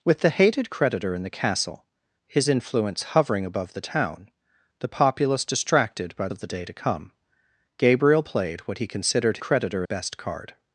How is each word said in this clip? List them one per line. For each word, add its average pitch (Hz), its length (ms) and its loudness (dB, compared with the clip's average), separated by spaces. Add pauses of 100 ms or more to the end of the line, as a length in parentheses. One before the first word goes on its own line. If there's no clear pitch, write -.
With 165 180 2
the 165 100 4
hated 220 400 2
creditor 104 420 0
in 90 80 -4
the 92 180 -8
castle, - 460 -2 (420)
his 139 220 0
influence 113 640 0
hovering 113 320 2
above 92 280 -6
the 98 140 -10
town, 101 420 -4 (500)
the - 80 -4
populace 135 580 2
distracted 117 720 0
by 98 160 -4
of 95 100 -8
the 90 60 -8
day 90 200 -8
to 92 80 -14
come, 90 360 -4 (680)
Gabriel 143 440 4
played 90 380 -4
what - 160 -8
he - 100 -4
considered 104 540 -2
creditor 101 420 0
best 90 360 -6
card. - 380 -10 (200)